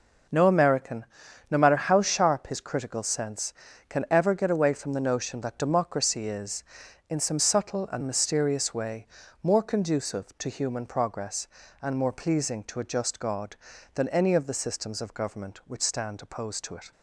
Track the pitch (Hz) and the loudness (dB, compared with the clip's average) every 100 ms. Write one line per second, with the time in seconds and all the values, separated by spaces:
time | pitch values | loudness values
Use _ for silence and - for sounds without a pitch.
0 | _ _ _ 151 185 180 143 135 - 117 | _ _ _ 4 6 8 6 4 0 -12
1 | 113 - - - _ 147 147 143 - 190 | -12 -20 -20 -20 _ 6 6 6 4 4
2 | 196 - 175 139 - 131 - 143 120 113 | 4 4 4 2 -4 -10 -4 -4 -4 -6
3 | 107 - 107 104 - _ - - _ 143 | -4 -4 -6 -6 -10 _ -20 -20 _ -4
4 | - 170 180 190 190 165 147 139 147 139 | 4 4 4 0 0 4 2 2 -4 -2
5 | 131 123 - 120 113 - 139 170 170 147 | 0 0 -2 -6 -8 -4 0 0 0 -2
6 | - - 107 101 101 - _ - - - | -2 -2 -4 -6 -6 -10 _ -20 -20 -20
7 | _ 156 - 156 - 208 - 196 190 120 | _ -4 -2 0 2 2 0 -6 -6 -6
8 | 135 123 - 151 147 139 - 117 110 110 | -4 -2 0 2 2 0 -2 -4 -6 -8
9 | - - - _ 165 214 214 214 170 151 | -16 -20 -20 _ 2 2 2 -2 0 0
10 | - 101 - _ 135 - 139 120 120 135 | -2 -8 -8 _ -10 -4 -4 -4 -4 -2
11 | 117 - 101 - - - - _ 139 131 | -2 -2 -8 -8 -10 -18 -20 _ -6 -2
12 | 131 - 170 160 139 113 - 123 117 123 | -2 -2 -2 0 -2 -6 -8 -10 -4 -4
13 | 120 - 117 101 104 - - - - - | -4 -4 -4 -4 -8 -16 -20 -20 -10 -4
14 | 131 170 185 175 139 131 120 - 107 107 | 0 2 4 2 0 -6 -6 -6 -8 -8
15 | 113 - 107 107 98 - _ 123 - - | -8 -6 -6 -6 -12 -14 _ -4 -4 -2
16 | 110 104 - - 110 - - 85 - _ | -8 -10 -12 -10 -8 -8 -10 -14 -16 _